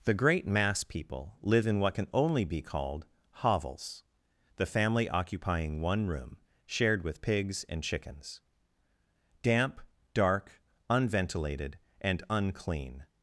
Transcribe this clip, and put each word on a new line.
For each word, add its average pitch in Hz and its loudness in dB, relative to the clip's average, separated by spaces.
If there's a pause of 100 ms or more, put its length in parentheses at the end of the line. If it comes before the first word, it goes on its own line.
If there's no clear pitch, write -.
The 110 2
great 147 2
mass 101 2
people 71 -8
live 110 6
in 104 2
what 98 2
can 101 -4
only 139 2
be 78 -4
called 73 -6 (380)
hovels, 76 -2 (500)
the 95 0
family 113 2
occupying 85 -2
one 98 2
room, 67 -6 (280)
shared 110 2
with 80 -4
pigs 98 -2
and 80 -6
chickens; - -8 (1040)
damp, 120 2 (320)
dark, 98 2 (280)
unventilated, 87 0 (220)
and 92 -2
unclean. 82 -4 (160)